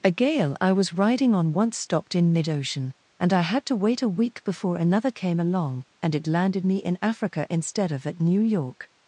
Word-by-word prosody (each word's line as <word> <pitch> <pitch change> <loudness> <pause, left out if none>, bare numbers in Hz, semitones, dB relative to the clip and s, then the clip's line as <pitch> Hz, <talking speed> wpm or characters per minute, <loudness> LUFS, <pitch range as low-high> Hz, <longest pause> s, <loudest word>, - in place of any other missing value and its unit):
A 195 - +6
gale 245 - +1
I 185 0 +3
was 190 -3 +1
riding 235 +5 +4
on 165 -4 +1
once 220 +5 +1
stopped 160 +2 -3
in 170 -1 +4
mid 165 -1 +1
ocean, 135 -3 -4 0.2
and 180 +1 +2
I 185 -2 +4
had 220 - -1
to 265 - +1
wait 230 +5 +1
a 245 - +1
week 225 +5 -2
before 185 -2 -3
another 195 +10 +2
came 180 -6 -2
along, 170 -7 -2 0.2
and 165 -2 0
it 150 - -3
landed 185 +4 0
me 190 +1 +2
in 180 -2 -3
Africa 210 -8 -2
instead 170 +3 -1
of 140 0 -6
at 165 +3 -7
New 175 +5 +3
York." 195 - -2
180 Hz, 220 wpm, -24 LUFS, 165-210 Hz, 0.2 s, A